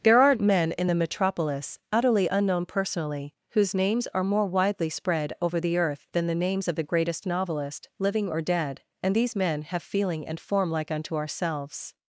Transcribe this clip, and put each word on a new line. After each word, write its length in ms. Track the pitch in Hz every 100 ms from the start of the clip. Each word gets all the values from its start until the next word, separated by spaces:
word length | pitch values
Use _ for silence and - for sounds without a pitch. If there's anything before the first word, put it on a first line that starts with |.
There 160 | 220 233
aren't 220 | 277 247
men 300 | 202 190 165
in 140 | - 180
the 80 |
metropolis, 840 | 170 165 - 190 - 156 139 - - _
utterly 340 | 220 254 220 180
unknown 360 | 196 202 180
personally, 680 | 175 196 196 175 151 147 143 _ _
whose 240 | 214 196
names 340 | 190 190 233 -
are 100 | 190
more 220 | 190 208 202
widely 420 | 185 190 208 165
spread 460 | - - 160 147 -
over 180 | 175 170
the 160 | 170 175
earth 300 | 165 143 _
than 120 | 170 170
the 80 |
names 340 | 170 180 190 185
of 80 | 160
the 80 |
greatest 420 | 151 170 165 165 185
novelist, 640 | 175 185 151 143 - - _
living 320 | 196 208 202
or 100 | 160
dead, 420 | 156 175 147 135 _ _
and 120 | 190
these 220 | 202 240 202
men 260 | 185 151
have 200 | 151 180
feeling 440 | - 196 196 160 -
and 140 | 165
form 300 | - 202 180
like 200 | 160 156
unto 260 | 156 - 156
ourselves. 760 | 151 - 170 151 143 - - _ _